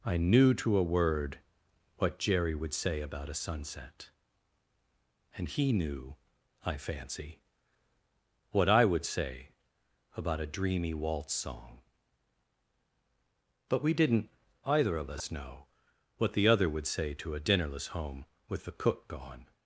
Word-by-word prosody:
I 85 - -1
knew, 125 +10 +7
to 110 -3 +2
a 95 - +4
word, 80 -5 0 0.6
what - - 0
Jerry 85 -5 +1
would 80 0 -6
say 75 0 -1
about 70 0 -8
a 75 - -8
sunset; 75 -2 -7 1.3
and - - -4
he 140 -2 +1
knew, 70 - -3 0.5
I - - -2
fancy, 75 +2 -8 1.1
what 100 -3 +3
I 110 +4 +9
would 85 -6 +2
say 65 -4 -4 0.7
about 80 -2 -2
a 75 - -4
dreamy 85 0 -2
waltz 80 -1 -3
song. - - -6 1.9
But - - +1
we 155 +2 +3
didn't 115 -10 +3 0.4
either 145 - +3
of 75 -3 -6
us - - -6
know 70 +1 -11 0.5
what - - 0
the 105 +1 +4
other 110 -5 +7
would 75 -1 -3
say 75 -1 -2
to 80 +1 -7
a - - -5
dinnerless 75 -4 +1
home 70 -5 -8 0.2
with - - -6
the - - -8
cook - - -1
gone. 65 -2 -12
80 Hz, 140 wpm, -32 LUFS, 75-95 Hz, 1.9 s, I